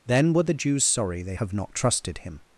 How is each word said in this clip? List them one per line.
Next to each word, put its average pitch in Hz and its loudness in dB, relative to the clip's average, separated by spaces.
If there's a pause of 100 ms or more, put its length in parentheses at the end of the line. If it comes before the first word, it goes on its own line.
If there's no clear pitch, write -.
Then 143 4
were 170 4
the 165 0
Jews 143 0
sorry 90 0
they 95 -6
have 92 -4
not 98 -6
trusted - -2
him. 78 -12 (140)